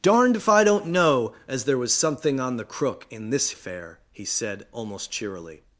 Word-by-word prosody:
"Darned 240 Hz, +6 st, +5 dB
if 220 Hz, 0 st, -3 dB
I 215 Hz, 0 st, +7 dB
don't 205 Hz, -3 st, +3 dB
know 155 Hz, -9 st, +2 dB
as 130 Hz, -2 st, -5 dB
there 140 Hz, -2 st, +1 dB
was 120 Hz, -2 st, +1 dB
something 150 Hz, -3 st, +1 dB
on 130 Hz, -1 st, -4 dB
the 110 Hz, -, -7 dB
crook -, -, -5 dB
in 110 Hz, -1 st, -12 dB
this 140 Hz, +1 st, +1 dB
affair!" 85 Hz, -2 st, -13 dB
he -, -, -16 dB
said, -, -, -4 dB
almost 100 Hz, -4 st, -10 dB
cheerily. 85 Hz, -7 st, -9 dB
130 Hz, 195 wpm, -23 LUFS, 105-165 Hz, -, I